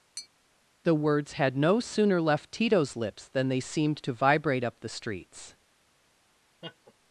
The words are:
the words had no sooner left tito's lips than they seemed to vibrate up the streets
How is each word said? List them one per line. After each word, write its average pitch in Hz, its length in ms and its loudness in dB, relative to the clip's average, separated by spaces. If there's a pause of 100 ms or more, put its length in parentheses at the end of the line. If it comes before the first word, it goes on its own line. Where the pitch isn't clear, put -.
(840)
the 170 100 4
words 147 380 0
had 135 240 0
no 175 240 4
sooner 202 400 2
left 151 320 0
tito's 214 420 2
lips 113 320 -6
than 131 220 -2
they 131 100 0
seemed 151 440 0
to 139 100 -4
vibrate 135 500 2
up 117 180 -6
the 113 80 -10
streets - 680 -12 (1500)